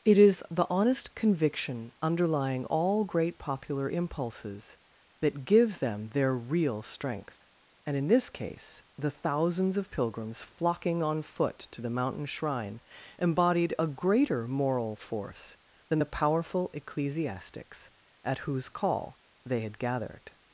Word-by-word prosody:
It 210 Hz, -2 st, +8 dB
is 205 Hz, -2 st, +9 dB
the 170 Hz, +1 st, +2 dB
honest 225 Hz, +9 st, +2 dB
conviction 150 Hz, -, +1 dB
underlying 155 Hz, -6 st, +1 dB
all 190 Hz, +7 st, +2 dB
great 170 Hz, -3 st, 0 dB
popular 140 Hz, 0 st, -4 dB
impulses 115 Hz, -11 st, -5 dB, 0.4 s
that 145 Hz, -3 st, 0 dB
gives 215 Hz, -, +6 dB
them 110 Hz, -4 st, -3 dB
their 135 Hz, -2 st, +3 dB
real 125 Hz, -2 st, 0 dB
strength; -, -, -7 dB, 0.4 s
and 145 Hz, -2 st, -2 dB
in 140 Hz, +1 st, -1 dB
this 245 Hz, +4 st, +5 dB
case -, -, -10 dB
the 150 Hz, +1 st, -1 dB
thousands 170 Hz, +7 st, 0 dB
of 200 Hz, 0 st, -2 dB
pilgrims 115 Hz, -3 st, -3 dB
flocking 170 Hz, 0 st, -1 dB
on 155 Hz, 0 st, 0 dB
foot 150 Hz, -, -3 dB
to -, -, -8 dB
the 120 Hz, -, -4 dB
mountain 125 Hz, +4 st, -2 dB
shrine 120 Hz, -8 st, -3 dB, 0.4 s
embodied 175 Hz, 0 st, +3 dB
a 160 Hz, 0 st, +1 dB
greater 180 Hz, -, +2 dB
moral 130 Hz, -4 st, 0 dB
force 105 Hz, -1 st, -9 dB, 0.3 s
than 160 Hz, -, +2 dB
the 150 Hz, -1 st, 0 dB
powerful 165 Hz, +4 st, +1 dB
ecclesiastics 145 Hz, -, -6 dB, 0.4 s
at 135 Hz, 0 st, -1 dB
whose 130 Hz, -3 st, -3 dB
call -, -, -2 dB, 0.3 s
they 125 Hz, -2 st, -1 dB
had 110 Hz, 0 st, -8 dB
gathered. 125 Hz, -3 st, -5 dB
150 Hz, 135 wpm, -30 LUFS, 125-175 Hz, 0.4 s, is